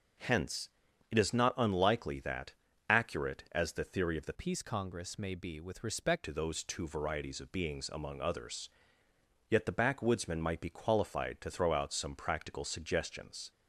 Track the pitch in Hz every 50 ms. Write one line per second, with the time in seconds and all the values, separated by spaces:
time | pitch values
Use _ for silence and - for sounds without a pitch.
0 | _ _ _ _ - - 127 101 67 - - - - - _ _ _ _ _ _
1 | _ _ 110 110 98 - - 120 120 127 - - 120 107 95 90 92 101 - -
2 | - 78 71 69 - 71 65 64 67 - - _ _ _ _ _ _ - 107 117
3 | 117 - - 80 69 65 67 - - _ - 78 85 82 - - - - - 98
4 | 90 85 82 78 - - - - - 180 185 - - - 123 101 95 92 92 87
5 | 87 - - - 104 95 95 87 - 90 80 76 82 92 92 - - 110 - -
6 | _ - 170 - - - 71 73 78 82 90 - - - - - 87 76 - 78
7 | 73 76 78 76 71 69 69 - - - - 92 87 78 73 69 65 - - 80
8 | 73 71 71 67 69 85 - 64 60 57 - - - - _ _ _ _ _ _
9 | _ _ _ _ _ _ _ _ _ _ 107 107 - - 90 - 113 131 139 -
10 | 113 113 120 107 - - 82 80 80 82 85 - - 82 _ - - - 110 104
11 | 92 - - 73 65 62 64 _ - 85 - - 90 85 78 71 71 - - -
12 | - 73 69 - - - 82 76 - - - - 73 - - 87 78 - 90 82
13 | 78 - - - - 50 - - - - _ _ _